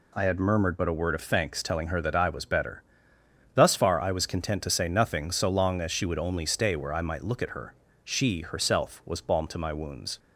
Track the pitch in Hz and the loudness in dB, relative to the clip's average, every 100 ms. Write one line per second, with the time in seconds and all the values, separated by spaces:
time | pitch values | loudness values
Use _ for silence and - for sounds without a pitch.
0 | _ 104 95 90 95 107 95 82 85 80 | _ 0 0 4 4 4 4 2 0 2
1 | 82 76 - 101 76 - - 82 82 90 | 0 -2 0 0 0 -4 -4 -2 0 -2
2 | 78 85 87 73 - 82 71 - _ _ | 0 2 0 -2 -2 0 0 -10 _ _
3 | _ _ _ _ _ - 175 - 101 82 | _ _ _ _ _ 6 6 6 4 4
4 | 92 92 - 95 - 101 95 - 87 92 | 0 -2 -2 -2 -2 -2 -2 0 2 2
5 | 113 82 76 - 98 95 95 90 82 - | 2 0 -2 0 2 2 2 0 -4 -2
6 | 92 80 87 90 78 - 110 80 71 80 | -2 -2 -2 -2 -2 0 0 0 -2 -4
7 | 82 76 82 120 - - 55 - _ _ | -2 -4 -6 -4 -4 -6 -12 -18 _ _
8 | - - 131 87 80 - - 92 - - | -8 -2 0 -2 -6 -4 2 2 0 -10
9 | - 85 - 82 80 87 80 76 76 65 | -8 -8 0 0 0 -6 -4 -4 -8 -10
10 | 50 - _ | -10 -12 _